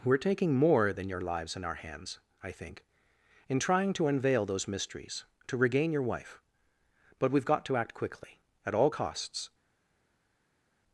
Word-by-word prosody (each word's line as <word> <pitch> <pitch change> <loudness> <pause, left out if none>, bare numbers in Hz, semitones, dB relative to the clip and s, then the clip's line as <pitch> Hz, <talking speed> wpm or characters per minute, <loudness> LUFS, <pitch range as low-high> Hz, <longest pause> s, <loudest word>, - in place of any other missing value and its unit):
We're 130 +1 +5
taking 190 -2 +1
more 125 -8 +6
than 95 0 -7
your 90 -1 -5
lives 85 -1 -4
in 95 - -8
our 85 - -3
hands, - - -11 0.2
I - - -8
think, - - -15 0.6
in 130 0 +2
trying 190 +3 +3
to 170 -4 +2
unveil 135 -5 +3
those 95 -1 -2
mysteries, 100 -2 -6 0.2
to 130 - -3
regain 135 +6 +3
your 145 -2 +1
wife. 105 - -5 0.8
But 130 0 +2
we've 145 -2 +3
got 150 +2 +2
to 135 - 0
act 115 -3 -2
quickly, - - -9 0.2
at - - -4
all - - +6
costs. - - -4
130 Hz, 165 wpm, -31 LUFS, 95-145 Hz, 0.8 s, more